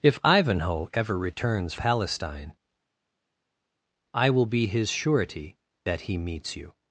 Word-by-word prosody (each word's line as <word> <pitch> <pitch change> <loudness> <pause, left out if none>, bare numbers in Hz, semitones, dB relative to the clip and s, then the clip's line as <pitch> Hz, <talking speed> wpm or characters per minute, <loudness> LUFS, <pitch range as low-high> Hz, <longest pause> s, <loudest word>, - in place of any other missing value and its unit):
If 145 -2 +6
Ivanhoe 90 - +4
ever 110 -3 0
returns 90 0 -2
Palestine, 85 -10 -2 1.6
I 130 - +4
will 130 -2 +4
be 115 0 +1
his 110 0 -1
surety 105 - -1 0.3
that - - -2
he 95 - -5
meets 85 -3 -6
you." - - -15
100 Hz, 120 wpm, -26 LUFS, 85-120 Hz, 1.6 s, If